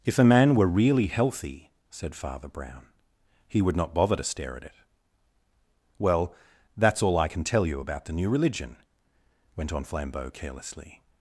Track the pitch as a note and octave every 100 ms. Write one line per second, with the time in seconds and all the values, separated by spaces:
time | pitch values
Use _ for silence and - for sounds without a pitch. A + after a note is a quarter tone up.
0 | - A#2+ A#2+ B2 C#3+ B2 F#2+ F2+ B2 C3+
1 | G2 - C3 - D2+ C2+ _ _ _ -
2 | D#2+ - D2+ C2 C#2+ C#2+ C2 B1+ - _
3 | _ _ _ _ _ A2 F#2 E2 E2 E2+
4 | G2+ G#2 - - C2+ B1 - _ _ _
5 | _ _ _ _ _ _ _ _ _ _
6 | G2+ E2+ F2 - _ _ _ - A2 -
7 | G2 F2 D#2 - D#2+ A2+ E2+ C#2 C2+ D2
8 | - D#2+ F#2+ C#3 D#3+ A2 B1+ - _ _
9 | _ _ _ _ _ - D#2 D2+ C2+ D#2
10 | C#2 C2+ C2 - C#2+ C2 - - D#2 -
11 | _ _